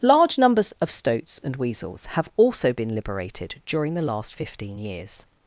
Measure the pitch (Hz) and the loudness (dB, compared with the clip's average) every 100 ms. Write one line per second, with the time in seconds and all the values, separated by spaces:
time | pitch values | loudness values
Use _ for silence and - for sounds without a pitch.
0 | 247 302 339 - 254 220 196 - - - | 6 6 6 6 4 4 0 -2 -2 0
1 | - 117 - - - 131 123 110 85 101 | 0 -2 -2 -4 -4 -4 -2 -2 -6 -8
2 | - - - - 240 - 135 - 113 110 | -4 -4 -2 4 4 4 0 0 -4 -4
3 | - 98 92 - 90 - - 156 151 170 | -4 -6 -6 -8 -12 -12 -4 -2 -2 -2
4 | 151 107 107 - 113 - 101 101 107 87 | -2 -2 -6 -8 -10 -10 -12 -8 -8 -8
5 | 92 - - _ | -6 -8 -8 _